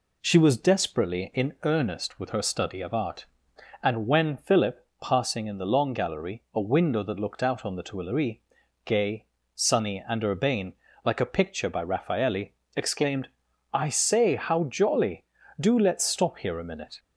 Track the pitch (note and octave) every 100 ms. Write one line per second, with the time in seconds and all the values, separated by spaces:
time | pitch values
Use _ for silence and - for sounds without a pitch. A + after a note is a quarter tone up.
0 | _ _ - E3+ D#3 B2 - F#3+ - -
1 | F2+ F2+ F#2+ - C3+ - D3+ D#3 A2+ E2
2 | - - F#2+ G#2+ - - F#2+ F#2 F2+ A#2
3 | F#2 - - _ _ - - - C#3 A2+
4 | G#2+ D3+ D#3+ C#3+ - F#3+ A2+ - _ _
5 | - B2+ A#2+ A#2 G#2+ G2 F#2 C3 C#3+ A2+
6 | F2 D2+ E2+ A2 _ A2 G2+ D3 F3 A2
7 | G2+ G2+ G#2 - B2+ B2 G#2 F#2 - F#2+
8 | F2 C3 C3+ A2 _ _ _ _ - G#2+
9 | G#2 A2 _ _ _ - - A#2+ G#2 F#2+
10 | - A2+ G#2+ F#2+ C#3 A#2+ F#2+ - _ _
11 | A#2+ - B2+ - - - F#2+ E2+ E2 F#2
12 | - F#2 B2+ G2 G#2 _ _ - - -
13 | C#3+ C#3 - _ _ _ _ C3 D3 -
14 | - A3 A3 B2+ - E3 D3+ - G3+ C#4
15 | A#2 E2+ _ _ - - E3+ A#3+ G3 -
16 | - - F3 - F#2+ E2+ E2+ D#2+ D2+ -
17 | _